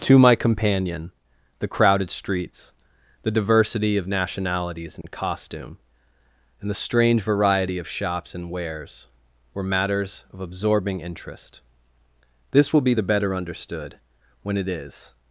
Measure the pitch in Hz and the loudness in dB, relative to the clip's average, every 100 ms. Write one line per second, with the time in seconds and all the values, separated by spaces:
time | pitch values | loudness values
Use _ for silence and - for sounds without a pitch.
0 | - 135 127 120 113 110 107 95 92 82 | 8 8 8 6 2 2 0 0 -2 -4
1 | 82 _ _ _ _ _ 101 - 104 98 | -8 _ _ _ _ _ -8 4 4 4
2 | 92 - - 95 90 - - _ _ _ | 0 -6 -4 -4 -4 -12 -20 _ _ _
3 | _ _ 117 110 101 113 107 110 107 101 | _ _ 0 0 4 4 4 0 0 0
4 | 90 98 92 - 92 90 87 85 82 - | -2 -2 -2 -2 -2 -2 -4 -6 -10 -12
5 | - - 92 90 - 80 64 - _ _ | -14 -6 -6 -4 -8 -10 -12 -16 _ _
6 | _ _ _ _ _ _ 101 101 - 120 | _ _ _ _ _ _ -6 -4 0 2
7 | 117 117 107 101 101 95 95 92 85 - | 4 4 2 2 4 2 0 -4 -6 -6
8 | 95 87 - 90 87 90 82 78 71 - | -4 -4 -6 -10 -8 -6 -6 -8 -12 -16
9 | - _ _ _ _ 98 95 95 98 101 | -20 _ _ _ _ -6 -2 0 0 -2
10 | 98 - _ 92 92 90 104 107 98 95 | -4 -10 _ -12 -10 -2 2 2 0 -6
11 | 82 85 - - - - _ _ _ _ | -8 -10 -12 -14 -16 -20 _ _ _ _
12 | _ _ _ _ _ 139 147 156 127 110 | _ _ _ _ _ 2 4 4 4 2
13 | 98 104 101 92 90 - - 82 76 - | 2 0 0 -2 -4 -10 -8 -8 -10 -14
14 | _ _ _ _ 104 101 92 85 71 - | _ _ _ _ -4 -2 -2 -4 -8 -14
15 | - _ _ | -20 _ _